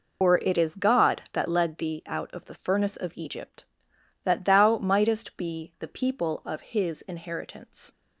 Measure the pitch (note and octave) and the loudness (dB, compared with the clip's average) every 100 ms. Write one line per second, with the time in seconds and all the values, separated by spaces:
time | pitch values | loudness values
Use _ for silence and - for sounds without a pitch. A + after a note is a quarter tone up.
0 | _ _ F#3 F3+ F#3+ F3 D#3+ - G3+ A#3+ | _ _ 4 4 4 2 0 2 2 4
1 | D3+ - - E3 - F3 E3+ D#3 D#3+ D#3 | 4 2 -4 -4 0 0 0 -2 -6 -6
2 | - D#3 D#3 F3 - D#3 - G3+ G3+ - | -6 -6 -6 -10 -14 -10 -2 0 0 -2
3 | F3 - D#3+ - - - _ _ _ _ | -6 -6 -8 -8 -10 -16 _ _ _ _
4 | _ _ - E3+ F3+ G3 G#3+ A3+ F#3 G3+ | _ _ -2 0 4 6 6 4 2 2
5 | G#3 A3 - - E3+ D#3+ D#3 _ D#3 - | 2 0 -6 -8 -6 -6 -10 _ -12 -2
6 | B3+ C4 E3 D#3 - D#3+ - A3 F3+ D#3 | -2 0 -2 -2 -6 -10 -4 -2 -2 -4
7 | - E3+ E3+ E3 - - - - - _ | -8 -10 -8 -8 -8 -14 -14 -12 -12 _
8 | _ _ | _ _